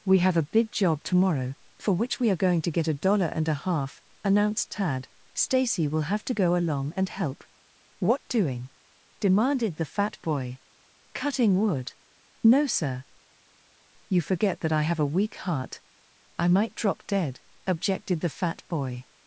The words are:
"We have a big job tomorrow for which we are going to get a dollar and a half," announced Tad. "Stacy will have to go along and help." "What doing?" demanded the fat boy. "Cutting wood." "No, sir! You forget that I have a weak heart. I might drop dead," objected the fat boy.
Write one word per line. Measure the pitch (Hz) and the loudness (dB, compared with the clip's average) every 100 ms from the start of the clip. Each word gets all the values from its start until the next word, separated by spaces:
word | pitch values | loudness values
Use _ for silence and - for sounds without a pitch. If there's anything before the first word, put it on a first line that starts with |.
"We | 190 190 | 4 4
have | 175 | 4
a | 165 147 | 2 2
big | 220 226 | 0 0
job | - 180 151 | 0 0 0
tomorrow | - 180 190 143 127 139 - - | 0 2 2 0 -2 -6 -16 -6
for | - | -2
which | 175 247 - | 0 -2 0
we | 233 | 0
are | 180 | 2
going | 185 175 | 2 2
to | 165 | 0
get | 160 160 | 0 0
a | |
dollar | 147 190 202 180 | 0 2 2 0
and | - 160 | 0 -2
a | 147 190 | -2 -2
half," | 160 139 - _ - | -2 -2 -8 _ -6
announced | 202 202 208 208 - | 0 2 2 -2 -8
Tad. | - 185 131 - - - | -4 -2 -2 -6 -20 -12
"Stacy | - - 262 254 - 147 | -6 0 0 0 -2 0
will | 156 151 | 0 -2
have | 208 | -4
to | - | -2
go | 220 175 175 | 0 2 2
along | 170 143 139 | 0 -2 -4
and | 190 190 | -2 -4
help." | - 156 - - _ _ _ _ _ | -2 -4 -4 -16 _ _ _ _ _
"What | 185 269 _ | 0 0 _
doing?" | 240 160 123 127 _ _ _ _ _ | 0 0 -2 -10 _ _ _ _ _
demanded | 196 190 254 277 226 | 2 2 2 0 -2
the | 156 160 | -2 -4
fat | - 208 - | -2 -4 -4
boy. | 165 143 127 127 _ _ _ _ _ | -4 -2 -4 -10 _ _ _ _ _
"Cutting | - 277 269 226 185 | -6 -4 0 2 2
wood." | 214 139 123 - _ _ _ _ | 2 -2 -6 -14 _ _ _ _
"No, | 220 262 | 4 4
sir! | 294 - 143 127 - - _ _ _ _ _ _ _ _ _ | 2 -2 -2 -4 -10 -20 _ _ _ _ _ _ _ _ _
You | 180 | -2
forget | - 185 208 - | 0 0 0 -2
that | 165 | -2
I | 156 | 0
have | 151 160 | 0 0
a | 147 | 0
weak | 165 214 | 0 -2
heart. | - 190 143 - - _ _ _ _ _ - | -4 -4 -4 -4 -12 _ _ _ _ _ -2
I | 175 | 2
might | 185 233 - | 2 2 -2
drop | 208 - - | -2 -2 -4
dead," | 196 151 127 _ - - | -2 -2 -6 _ -10 -4
objected | 170 - 190 - 165 | -2 -2 -4 -2 -2
the | 170 | -2
fat | - 170 - _ | -2 -4 -4 _
boy. | 160 131 123 - _ | -4 -4 -6 -12 _